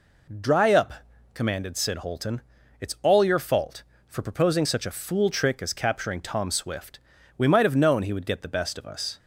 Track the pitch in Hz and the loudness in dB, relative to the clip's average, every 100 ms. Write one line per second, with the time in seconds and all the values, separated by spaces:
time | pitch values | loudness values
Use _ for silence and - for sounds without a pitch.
0 | _ _ _ 104 110 156 220 190 - - | _ _ _ -6 2 4 6 6 4 -8
1 | - _ _ - 110 98 92 85 - 85 | -20 _ _ -2 -2 0 -6 -6 -4 -4
2 | 87 85 107 123 _ _ _ _ - - | -6 -8 -6 -8 _ _ _ _ -12 -2
3 | 151 202 196 180 - 110 78 - - _ | 4 4 4 0 0 0 0 -12 -20 _
4 | _ - 110 - 175 165 151 123 - - | _ -8 -8 0 2 2 0 -2 -6 -10
5 | - 190 202 - 135 127 90 - 117 113 | -6 0 0 2 -2 -2 -8 -2 -2 -2
6 | - 87 - 110 92 - - 82 - - | -6 -6 -6 -4 -2 -4 -6 -10 -12 -20
7 | _ _ _ - 131 208 214 135 156 123 | _ _ _ 0 4 6 4 4 4 2
8 | 98 98 90 92 82 90 87 - - 50 | -2 -4 -4 -6 -4 -4 -4 -8 -12 -10
9 | - - | -10 -10